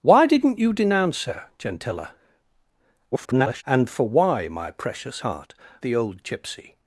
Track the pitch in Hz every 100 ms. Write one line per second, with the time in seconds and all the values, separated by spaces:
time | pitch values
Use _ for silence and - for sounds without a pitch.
0 | 127 233 320 294 277 226 226 214 202 196
1 | 180 - - - - _ 107 85 - 87
2 | 78 _ _ _ _ _ _ _ _ _
3 | _ 139 - 131 131 - - 131 123 -
4 | 113 131 185 127 80 82 85 - 120 -
5 | 127 - 120 76 - - - _ 131 120
6 | 113 95 - - - - - _